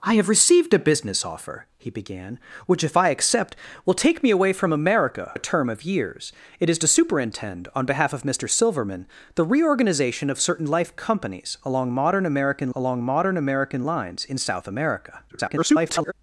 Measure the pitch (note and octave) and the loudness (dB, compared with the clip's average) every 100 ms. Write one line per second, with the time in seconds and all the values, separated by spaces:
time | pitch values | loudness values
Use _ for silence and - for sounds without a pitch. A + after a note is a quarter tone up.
0 | G3 A3 F#3 G#3+ - F4 E4+ F#3+ - D3+ | 4 2 4 4 6 6 6 4 4 0
1 | G#2 F#2+ F2 D#2+ - - - _ B2 G#2+ | -2 -4 -6 -10 -12 -14 -18 _ -12 -12
2 | G2 F#2+ F#2 B2 - - - F3+ D#3 F3 | -12 -14 -12 -14 -16 -14 -2 0 2 4
3 | F3+ C3+ - - - - - - - F3+ | 2 2 2 2 0 -8 -20 -4 0 4
4 | D4+ E4 B3+ F#3+ F#3+ F#3 F#3 D3+ D#3+ A3 | 2 4 2 4 2 2 0 2 2 2
5 | C3+ - F2 - - E3+ B2 G#2+ D#3+ F#3+ | 0 -4 -10 -10 -2 0 0 -4 -4 -2
6 | G2 - - - - - E3 E3 D#3 - | -2 -6 -18 -18 -20 -2 0 2 4 4
7 | E4 D#3 A#2 - G#2 F2+ F2+ C3+ C3 C#3 | 4 2 -2 -6 -10 -10 -6 -4 -2 0
8 | D3 C3+ C#3 - A#2 - A3+ D#3+ G2+ F#2 | 0 0 -4 -4 -2 0 2 0 -6 -8
9 | F#2 - - - D#3+ C4+ D#4+ C4+ A3 D3 | -14 -20 -6 -2 2 4 4 2 2 2
10 | B2+ - C#3+ C#3 - D#3+ D3+ E3 E3+ - | 0 0 -4 -2 -2 -2 0 0 -2 -6
11 | - A3 G#2 F2+ - - C3+ C3 B2+ B2 | -4 -2 -4 -10 -12 -10 -4 -2 -2 0
12 | D3+ G3 F3+ C#3 C#3 C#3 C3 B2+ B2+ B2 | 0 0 0 0 0 -2 -4 -2 -2 -2
13 | A#2+ C#3+ F#3+ F#3 C#3 C3+ C3+ C3+ C#3 E3 | 0 0 0 0 0 -2 -2 -4 -4 -4
14 | F#2 F2+ - C3 - F#2 G2+ G#2 D#3 G#2 | -6 -8 -8 -6 -4 -4 -6 -4 -2 -4
15 | - - _ - - C#3+ E3+ A3 E3 - | -8 -20 _ -8 -4 -2 2 2 2 -2
16 | D3 - | -4 -6